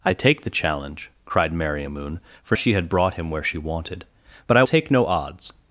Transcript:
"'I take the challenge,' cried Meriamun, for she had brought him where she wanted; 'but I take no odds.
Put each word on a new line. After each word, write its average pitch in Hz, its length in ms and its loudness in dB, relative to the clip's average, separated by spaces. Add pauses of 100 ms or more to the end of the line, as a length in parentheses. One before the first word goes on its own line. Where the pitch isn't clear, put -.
"'I 95 100 2
take 147 280 2
the - 80 -8
challenge,' 73 640 -4 (140)
cried 82 280 2
Meriamun, 73 640 -4 (240)
for - 140 2
she 113 200 2
had 90 160 0
brought 92 260 2
him 80 160 -6
where 78 120 -4
she - 160 -6
wanted; 80 460 -8 (420)
'but 113 100 4
I 127 60 8
take 156 300 2
no 123 140 6
odds. 85 480 -4 (160)